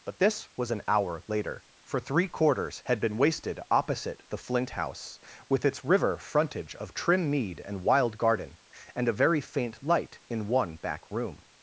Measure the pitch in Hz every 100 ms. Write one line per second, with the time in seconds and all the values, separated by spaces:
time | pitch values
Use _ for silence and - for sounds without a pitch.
0 | - - 196 - - - 117 107 - 104
1 | 95 82 - 107 98 67 _ _ - 131
2 | - 147 185 - 156 110 85 - - 117
3 | 110 107 151 160 98 85 - 120 - 135
4 | 98 82 _ 104 - 123 127 - 73 -
5 | - - - - - 135 143 - 127 185
6 | 117 85 - 147 - - 82 - 101 -
7 | - 185 160 143 104 85 - 101 92 135
8 | 123 107 113 113 76 80 _ - - -
9 | 120 104 143 160 - 143 120 - 143 165
10 | 76 - _ 113 104 123 95 80 90 78
11 | - 107 113 80 _ _